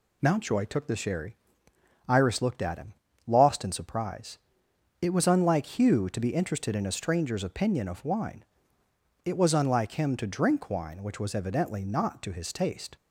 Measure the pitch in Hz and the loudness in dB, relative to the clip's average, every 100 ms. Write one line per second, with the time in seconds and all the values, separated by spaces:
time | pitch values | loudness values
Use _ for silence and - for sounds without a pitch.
0 | _ _ 135 214 - 107 98 147 - 113 | _ _ 0 0 0 -2 0 -6 -4 -4
1 | - 87 78 - _ _ _ _ _ _ | -2 -4 -6 -14 _ _ _ _ _ _
2 | - 127 131 - 127 - 90 82 98 - | 2 4 4 2 -2 -2 -6 -4 -12 -20
3 | _ _ - 117 143 - 95 - - 110 | _ _ 2 6 6 4 -6 -6 -6 -6
4 | 107 - - - _ _ _ _ _ _ | -6 -10 -16 -20 _ _ _ _ _ _
5 | 175 180 175 185 170 160 - - 247 135 | 0 2 4 4 4 2 0 2 4 4
6 | 92 - 120 156 180 151 - 104 98 - | 2 -2 0 0 -2 -2 -2 -2 -2 -4
7 | - 170 143 107 92 - 208 170 95 87 | -2 0 0 -2 -6 -2 0 0 -2 -6
8 | 143 214 120 - _ _ _ _ _ _ | -4 -4 -4 -10 _ _ _ _ _ _
9 | _ _ - 185 175 156 139 123 107 - | _ _ -6 2 4 4 2 2 0 -2
10 | 151 127 104 - 202 302 - 95 80 85 | -2 0 -4 0 2 2 -2 -6 -4 -8
11 | 104 - 101 107 92 120 170 104 95 127 | -10 -4 -4 -2 -2 -2 -2 -4 -4 -2
12 | 214 - - 85 82 - 180 - - - | -2 -6 -10 -8 -10 -4 -4 -4 -16 -18
13 | _ | _